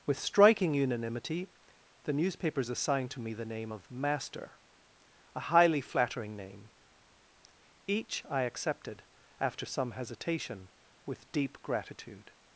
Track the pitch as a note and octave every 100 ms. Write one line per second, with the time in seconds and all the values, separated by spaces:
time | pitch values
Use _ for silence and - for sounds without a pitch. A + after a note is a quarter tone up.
0 | - C3+ - - G#3 A3 F3 C#3+ C3+ A#2+
1 | A2+ A#2 - E3 F#3 - - - - -
2 | - C#3+ F3+ - E3 C#3+ A#2+ B2 - C#3
3 | B2+ B2+ A2+ A2 A2+ A2+ A2+ A2 - B2
4 | C#3+ D3 - - - - - - - _
5 | - - - - - E3+ E3+ D3+ - C#3+
6 | A#2+ - G#2+ G#2 G2 G2+ G#2+ - - -
7 | - - _ - - - - - - G#3
8 | - - - C#3 B2 - E3 C#3+ - G#2
9 | - - - - C3+ - B2 - B2 A2
10 | A2+ A2+ - E3 - G2 F#2 - - -
11 | - C3 - D3+ C#3 - - A#2 G2+ G#2+
12 | - G2+ - - _